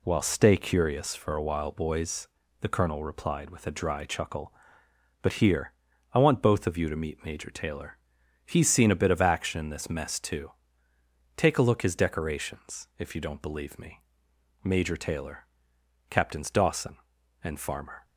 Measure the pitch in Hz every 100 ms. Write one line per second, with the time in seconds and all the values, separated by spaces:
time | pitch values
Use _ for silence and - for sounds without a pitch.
0 | - 80 - - 110 95 - 92 80 71
1 | - - - 76 76 76 76 - 80 80
2 | 82 - - _ _ _ - - 87 76
3 | 76 - - 71 73 85 85 76 82 73
4 | 76 - 82 76 76 _ _ _ _ _
5 | _ _ 95 - 107 78 - _ _ _
6 | _ 123 143 127 107 101 - 82 80 76
7 | 80 - 80 76 - - 78 71 71 -
8 | _ _ _ _ - 175 147 - 110 92
9 | 98 87 92 82 - 85 78 73 - 82
10 | 73 - - 76 69 _ _ _ _ _
11 | _ _ _ - 160 151 120 117 95 85
12 | 90 - 80 73 - - - - - _
13 | 104 - 76 73 78 76 73 - 80 -
14 | _ _ _ _ _ _ 95 92 85 82
15 | - 73 69 73 _ _ _ _ _ _
16 | _ - 85 78 76 - 90 - - -
17 | _ _ _ _ 85 73 - 71 73 -
18 | _